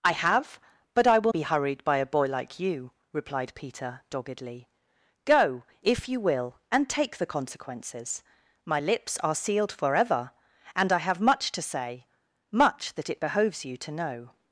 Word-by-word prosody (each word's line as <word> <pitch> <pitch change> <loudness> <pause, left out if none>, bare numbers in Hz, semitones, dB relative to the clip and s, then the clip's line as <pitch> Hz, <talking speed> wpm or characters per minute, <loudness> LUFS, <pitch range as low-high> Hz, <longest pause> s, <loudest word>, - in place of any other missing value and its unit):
"I - - +6
have. - - +2 0.3
But 240 +1 +5
I 225 -2 +9
will 225 +1 +3
be 165 - -2
hurried 140 -3 0
by 145 -3 +3
a 135 - +1
boy 140 +1 +2
like 135 +4 -5
you," 150 -10 -3 0.2
replied 140 -4 -5
Peter, 130 -2 -10
doggedly. 125 -2 -9 0.6
"Go, 135 - +5 0.2
if 245 +2 +2
you 255 -1 -2
will, 125 - 0
and 265 +3 +3
take 295 -2 0
the 175 - -1
consequences. 125 -4 -7 0.4
My 150 -1 +1
lips 150 +11 0
are 155 - 0
sealed 205 +6 0
forever, 140 - +1 0.4
and 190 0 +3
I 180 - +6
have 185 +1 -1
much 265 +5 +4
to 175 - -4
say 125 -4 -6 0.4
much - - +3
that - - -7
it - - -5
behoves 210 -7 +1
you 130 -2 -9
to 155 - -10
know." 135 -7 -6
150 Hz, 170 wpm, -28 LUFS, 130-195 Hz, 0.6 s, I